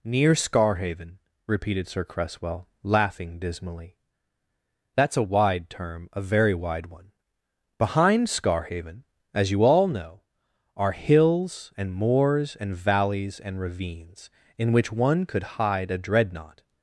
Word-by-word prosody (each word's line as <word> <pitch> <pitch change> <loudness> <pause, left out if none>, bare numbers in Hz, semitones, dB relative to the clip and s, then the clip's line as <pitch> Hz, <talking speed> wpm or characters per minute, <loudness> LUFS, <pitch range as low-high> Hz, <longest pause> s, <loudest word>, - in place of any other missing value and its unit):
"Near 130 +8 +4
Scarhaven!" 90 - 0 0.3
repeated 100 -3 -3
Sir - - -5
Cresswell, 85 +1 -7
laughing 100 -5 0
dismally. 85 0 -10 1.0
"That's 140 +2 +3
a 125 - +3
wide 100 -5 +1
term 85 -2 -11
a 100 - -6
very 105 +1 +3
wide 85 -1 -6
one. 90 +4 -22 0.6
Behind 195 +9 +4
Scarhaven, 85 - -3 0.3
as 100 -1 +1
you 100 +1 +1
all 180 +11 +7
know, 85 - -8 0.5
are 100 -1 -1
hills 165 - +3
and 95 -1 -6
moors 140 +8 +1
and 100 -3 -6
valleys 100 +1 0
and 95 -2 -9
ravines 90 -1 -10 0.3
in 115 0 0
which 115 -1 +3
one 145 +11 +2
could 100 - -6
hide 100 -4 -1
a 90 - -2
Dreadnought! 90 -6 -1
100 Hz, 130 wpm, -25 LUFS, 90-115 Hz, 1.0 s, all